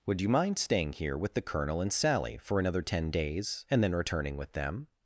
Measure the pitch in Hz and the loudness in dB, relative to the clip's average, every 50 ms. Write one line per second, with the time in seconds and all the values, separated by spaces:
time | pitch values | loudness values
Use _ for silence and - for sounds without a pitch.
0 | _ - 101 90 95 104 123 143 180 202 196 - - - 117 95 80 73 71 - | _ 0 0 2 2 4 4 4 4 2 0 -2 0 2 2 2 2 0 -2 -2
1 | 82 73 69 73 95 104 _ - - - - 78 71 73 78 85 92 101 - - | -2 -2 -2 -2 -2 -2 _ -4 -4 -2 -2 -2 0 0 0 0 0 0 0 2
2 | - 156 143 104 62 113 113 - - - 104 98 92 92 85 90 80 - 104 85 | 2 2 2 2 0 -4 -8 -10 -4 0 0 2 2 2 0 0 -2 0 -2 0
3 | 80 80 76 85 78 73 76 92 101 - - - - _ 139 120 107 95 87 87 | 0 0 0 0 -2 0 -2 -4 -4 -4 -6 -8 -4 _ 2 4 4 4 2 0
4 | 85 - - 80 73 71 69 71 71 - _ 76 69 69 85 123 151 _ _ _ | 0 0 -2 -2 -2 -2 -4 -6 -8 -6 _ -4 -4 -4 -4 -6 -10 _ _ _
5 | _ | _